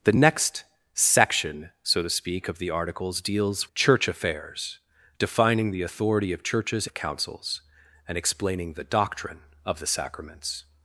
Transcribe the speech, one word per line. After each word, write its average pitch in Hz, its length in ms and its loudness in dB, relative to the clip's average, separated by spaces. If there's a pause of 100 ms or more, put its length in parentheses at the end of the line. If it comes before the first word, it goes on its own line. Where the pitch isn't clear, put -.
The 104 100 6
next - 500 2 (320)
section 80 720 4 (140)
so - 180 2
to 85 80 -2
speak - 380 -4
of 85 100 -6
the 90 140 -4
Articles 85 500 -4
deals 101 520 -2
Church - 320 4
affairs, 76 760 -6 (380)
defining 110 540 4
the 92 100 -4
authority 101 520 0
of 78 100 -8
Churches 110 420 -2
of - 80 -10
Councils, - 720 -8 (440)
and 87 120 -4
explaining 87 560 -4
the 82 100 -10
'doctrine - 560 -2 (240)
of - 140 -4
the 76 80 -8
Sacraments. - 760 -8 (200)